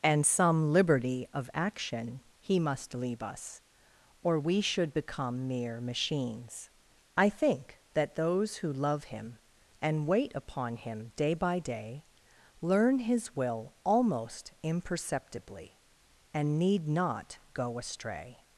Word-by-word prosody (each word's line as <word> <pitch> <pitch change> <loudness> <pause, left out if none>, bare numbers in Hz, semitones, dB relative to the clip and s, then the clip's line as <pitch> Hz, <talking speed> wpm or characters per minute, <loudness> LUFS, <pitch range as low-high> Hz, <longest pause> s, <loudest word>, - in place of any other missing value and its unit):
"And 150 -1 +6
some 160 -3 +6
liberty 130 -9 +4
of 135 -3 -5
action 130 - -3 0.2
He 190 -2 +2
must 140 -6 -2
leave 125 -1 -5
us, - - -9 0.6
or 165 -3 +3
we 175 +7 +2
should 175 -6 +1
become 130 -4 -3
mere 120 -2 -4
machines. 120 -2 -3 0.5
I 195 +3 +8
think 205 - 0
that 150 -2 +1
those 185 +7 +1
who 160 -5 -3
love 145 +2 -1
Him, 110 +1 -12 0.4
and 155 -1 +1
wait 220 - +3
upon 125 -3 -5
Him 115 -1 -10
day 150 +2 +2
by 180 +1 0
day, 125 -1 -8 0.6
learn 215 +10 +5
His 240 -1 0
will 120 -5 -3
almost 200 - +2
imperceptibly, 170 +2 -5 0.6
and 150 +1 +1
need 185 -3 +3
not 170 +4 -1
go 120 -3 -4
astray." 120 - -8
150 Hz, 125 wpm, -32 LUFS, 125-175 Hz, 0.6 s, I